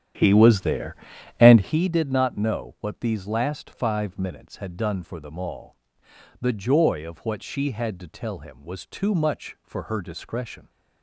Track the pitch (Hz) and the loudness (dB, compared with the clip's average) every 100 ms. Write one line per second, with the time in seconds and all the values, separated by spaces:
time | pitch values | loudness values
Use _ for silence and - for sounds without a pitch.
0 | _ - 104 104 117 101 80 67 78 - | _ 0 4 8 8 6 0 -4 -6 -12
1 | - - - - 120 117 - 156 180 165 | -20 -20 -20 6 10 10 6 -2 0 0
2 | 143 131 131 104 110 85 57 - 104 - | 0 0 0 -2 -2 -2 -8 -8 -8 -4
3 | 117 110 92 110 131 147 - - 120 107 | -4 -4 -4 -2 -2 -6 -14 -4 -2 -2
4 | 104 - 95 67 - - 95 87 110 95 | -4 -4 -6 -6 -18 -12 -12 -4 -2 -2
5 | 87 87 73 82 90 65 57 _ _ _ | -6 -10 -10 -8 -8 -8 -16 _ _ _
6 | _ - - _ 123 110 98 151 151 80 | _ -20 -20 _ -4 -2 0 2 2 0
7 | 80 85 110 107 - - 143 107 117 92 | -8 -8 -6 -6 -8 -6 -4 -4 -6 -6
8 | 90 - 113 90 73 65 78 95 - - | -14 -10 -8 -8 -12 -14 -12 -12 -12 -4
9 | 202 185 151 131 - - _ 101 - 110 | -2 0 -2 -4 -12 -18 _ -10 -6 -6
10 | 82 80 - 117 123 - - _ _ _ | -6 -12 -8 -8 -8 -14 -20 _ _ _